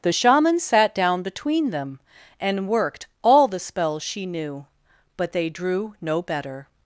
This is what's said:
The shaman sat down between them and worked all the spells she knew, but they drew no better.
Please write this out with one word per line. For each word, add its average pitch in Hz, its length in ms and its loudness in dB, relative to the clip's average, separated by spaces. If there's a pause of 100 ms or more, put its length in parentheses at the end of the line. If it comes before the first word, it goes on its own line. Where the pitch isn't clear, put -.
The 175 80 2
shaman 302 500 4
sat 220 360 2
down 180 280 0
between 294 480 -2
them 139 280 -6 (400)
and 196 300 -2
worked 208 380 -2 (160)
all 269 240 6
the 190 120 -4
spells 156 440 -4
she 196 220 -8
knew, 151 400 -6 (520)
but 175 160 -4
they 170 180 -2
drew 185 520 -4
no 160 200 -2
better. 143 460 -8 (180)